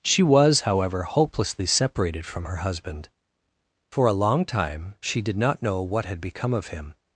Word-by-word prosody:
She 190 - +5
was, 145 -1 +7
however, 95 -3 -1
hopelessly 110 - -1
separated 90 -6 +1
from 85 0 -9
her 90 +3 -7
husband. 85 -4 -7 0.8
For 130 -3 +3
a 110 - +3
long 105 - +2
time 85 - -5
she 120 - -2
did 105 -2 -4
not 125 +6 0
know 100 -5 -2
what 105 +4 -3
had 95 -1 -8
become 95 +8 -5
of 110 -6 -3
him. 75 -3 -12
100 Hz, 175 wpm, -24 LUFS, 90-125 Hz, 0.8 s, was